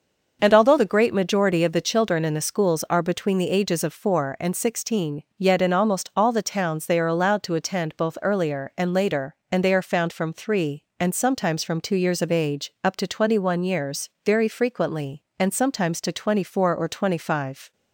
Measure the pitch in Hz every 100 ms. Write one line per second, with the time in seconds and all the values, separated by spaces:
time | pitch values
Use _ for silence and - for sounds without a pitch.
0 | _ _ _ _ 208 214 226 302 208 208
1 | 233 196 185 202 202 175 165 165 - 226
2 | 226 165 160 151 - - 190 160 - 175
3 | 170 175 - 190 180 185 196 170 160 -
4 | 214 175 139 131 175 180 233 226 - 220
5 | 156 147 _ _ 185 185 180 180 220 185
6 | - - 226 226 - 202 175 156 - 170
7 | 165 165 190 208 - 165 - 190 160 -
8 | 165 - 190 202 160 143 135 - 180 185
9 | 196 147 135 _ _ 185 185 190 - 180
10 | 170 - 160 165 - 208 151 143 _ _
11 | 180 - 254 269 180 160 - 165 - 190
12 | 180 175 165 170 151 143 - _ 190 -
13 | 185 - 220 220 185 175 185 180 139 143
14 | - _ - 220 220 - 247 - 165 156
15 | 143 135 _ - 190 - 262 - 170 165
16 | - - - 208 170 196 180 165 165 -
17 | 196 165 - 156 135 135 - _ _